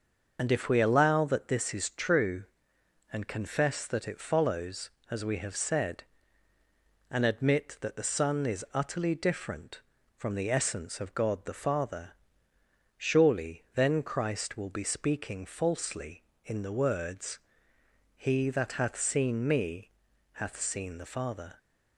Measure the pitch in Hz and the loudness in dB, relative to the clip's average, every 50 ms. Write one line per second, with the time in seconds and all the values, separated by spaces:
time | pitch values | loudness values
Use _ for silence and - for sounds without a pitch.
0 | _ _ _ _ _ _ _ - 127 120 127 120 - - 127 117 110 110 120 139 | _ _ _ _ _ _ _ -4 2 2 2 2 4 4 4 6 6 6 8 8
1 | 151 156 156 156 156 143 135 123 - - 131 113 - - - 101 - - _ - | 6 6 6 4 2 2 0 -2 0 -2 -2 -2 0 -4 -4 -6 -6 -8 _ -8
2 | - - 175 151 113 95 90 92 98 _ _ _ _ _ _ _ _ _ _ _ | 2 2 4 4 4 0 -2 -6 -10 _ _ _ _ _ _ _ _ _ _ _
3 | _ _ - 107 107 - - 113 104 - - - 147 143 - - - - - 110 | _ _ -6 -6 -6 -4 -4 -6 -6 -2 0 2 2 2 0 -4 -6 -4 -4 -4
4 | - 107 98 - - - 160 160 160 131 90 85 87 92 95 - - - _ _ | -4 -6 -10 -10 -4 0 2 2 4 2 0 -2 -4 -6 -8 -10 -14 -14 _ _
5 | _ _ 120 110 104 107 107 90 104 101 95 - - - 160 151 117 87 85 - | _ _ -6 -4 -2 -2 -2 -2 -4 -6 -6 -6 -2 0 0 0 0 0 -4 -8
6 | - _ _ _ _ _ _ _ _ _ _ _ _ _ _ _ _ _ _ _ | -14 _ _ _ _ _ _ _ _ _ _ _ _ _ _ _ _ _ _ _
7 | _ _ - 123 120 117 107 - 131 135 139 - - - - _ - 107 - - | _ _ 0 2 2 2 2 2 2 4 4 2 0 -6 -12 _ -8 -6 -6 -6
8 | - - - - 147 143 147 147 143 127 101 90 - _ - 139 139 - - 175 | -6 -4 0 2 2 2 2 0 0 -2 -2 -4 -8 _ -4 -4 -4 -2 -4 -2
9 | 170 170 165 160 - 185 165 - - - 92 76 85 - - - _ _ _ _ | -2 -2 -2 2 0 0 0 0 -6 -8 -8 -8 -10 -16 -18 -20 _ _ _ _
10 | _ _ _ _ - 113 101 98 98 107 123 143 - - - 98 80 - - - | _ _ _ _ -4 -4 -2 -2 0 2 2 2 2 0 -4 -4 -8 -8 -8 -8
11 | 104 90 _ - 113 110 101 87 - - - - - 143 143 147 139 - 95 85 | -8 -6 _ 0 2 2 0 -2 -4 -10 -10 -2 0 0 2 2 0 -2 -6 -10
12 | 85 90 - _ _ _ _ _ _ _ _ _ _ _ _ _ _ _ _ _ | -12 -14 -20 _ _ _ _ _ _ _ _ _ _ _ _ _ _ _ _ _
13 | - - - 156 160 151 117 90 80 82 82 - _ _ _ 127 131 139 156 156 | -6 4 6 8 8 8 6 4 -2 -8 -10 -14 _ _ _ 2 4 4 4 0
14 | 139 - - 135 113 107 107 - - - - 113 98 98 - 104 98 - - - | -2 -2 -2 -2 0 0 -2 -4 -6 -8 -6 -6 -8 -6 -4 -4 -4 -4 -6 -2
15 | - 147 147 143 - - 104 92 92 - - - 165 170 170 - - - - 82 | 0 0 0 0 -2 -8 -8 -8 -8 -12 -4 0 0 0 0 0 -4 -8 -6 -8
16 | 73 78 87 - _ _ _ _ _ - 113 107 98 98 101 120 139 135 110 87 | -10 -10 -12 -16 _ _ _ _ _ -6 -4 -4 -4 -2 0 2 2 2 2 0
17 | 85 85 95 - - - - - _ _ _ _ _ _ _ _ _ _ _ _ | -2 -6 -8 -8 -10 -12 -12 -12 _ _ _ _ _ _ _ _ _ _ _ _
18 | _ _ _ _ - 135 131 131 131 135 127 135 127 - - - 127 113 - - | _ _ _ _ -2 0 2 2 0 0 0 -2 -2 -2 0 0 0 0 0 -2
19 | - - - 147 135 127 117 113 120 139 156 135 95 82 82 92 104 _ _ _ | -4 0 2 2 2 2 2 0 2 2 2 2 2 -2 -4 -8 -12 _ _ _
20 | _ _ _ _ _ _ _ - 107 - - - - - - 101 95 92 85 85 | _ _ _ _ _ _ _ -6 -6 -6 -4 -6 -6 -4 -4 -4 -6 -6 -8 -10
21 | 90 - - 131 127 127 110 92 85 85 - - _ _ _ _ _ _ _ | -12 -8 -6 -4 -4 -4 -4 -6 -10 -14 -16 -20 _ _ _ _ _ _ _